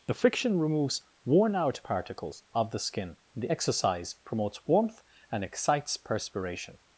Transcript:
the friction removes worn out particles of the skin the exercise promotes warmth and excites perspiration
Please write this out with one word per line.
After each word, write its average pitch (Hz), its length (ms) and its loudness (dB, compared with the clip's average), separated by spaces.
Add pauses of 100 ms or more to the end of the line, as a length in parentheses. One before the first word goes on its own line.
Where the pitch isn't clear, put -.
the - 60 0
friction 247 460 2
removes 151 440 0 (200)
worn 202 320 4
out 156 280 0
particles - 600 -4 (100)
of 113 180 2
the 113 80 -4
skin - 380 -6 (180)
the 120 160 -4
exercise 95 640 0
promotes - 520 -4
warmth 220 360 2 (280)
and 101 140 -2
excites - 520 0
perspiration - 840 -6 (180)